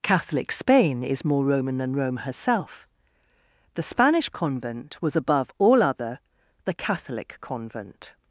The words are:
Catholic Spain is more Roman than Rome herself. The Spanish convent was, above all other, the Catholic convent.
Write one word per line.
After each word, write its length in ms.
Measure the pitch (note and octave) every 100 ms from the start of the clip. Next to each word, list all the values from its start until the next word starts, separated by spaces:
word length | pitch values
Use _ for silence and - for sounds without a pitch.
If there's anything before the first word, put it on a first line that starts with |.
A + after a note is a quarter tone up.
Catholic 480 | - F#3+ - C#3+ -
Spain 520 | - - C4+ E3+ B2
is 200 | B2+ C3+
more 220 | D3+ C#3+
Roman 320 | C#3 C#3 C3 C3
than 160 | C3
Rome 240 | C3+ C3 B2+
herself. 720 | C3+ - - A3+ C#3 - - _ _ _ _ _ _ _ _
The 80 | -
Spanish 460 | - - C4 E4 -
convent 720 | - D#3 C3 A#2+ A#2 D3 -
was, 140 | D#3+
above 360 | D#3+ - C#3+ B2+ -
all 240 | G3+ B3+
other, 360 | D#3 - A#2 B2+ _ _ _ _
the 80 | -
Catholic 640 | F3 - F#3 - A#2 - -
convent. 760 | - B2+ A2+ A#2 G2 - - _ _